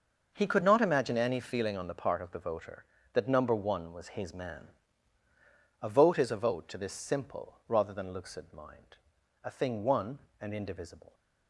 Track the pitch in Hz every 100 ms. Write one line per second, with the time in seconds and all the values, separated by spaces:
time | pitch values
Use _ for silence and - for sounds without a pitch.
0 | _ _ _ - 202 202 185 220 208 143
1 | 127 120 120 127 - 123 107 98 90 85
2 | 107 87 90 87 85 82 - - _ _
3 | _ 123 110 131 123 110 101 92 85 85
4 | 85 - 90 90 90 76 - _ _ _
5 | _ _ _ _ _ _ _ _ 110 107
6 | 165 170 120 110 117 85 - 92 98 -
7 | - 143 123 - - _ - 113 101 98
8 | 95 92 - - 80 78 76 69 _ -
9 | _ _ _ _ 123 - 135 110 107 131
10 | 101 139 - _ 107 104 101 90 82 -
11 | - _ _ _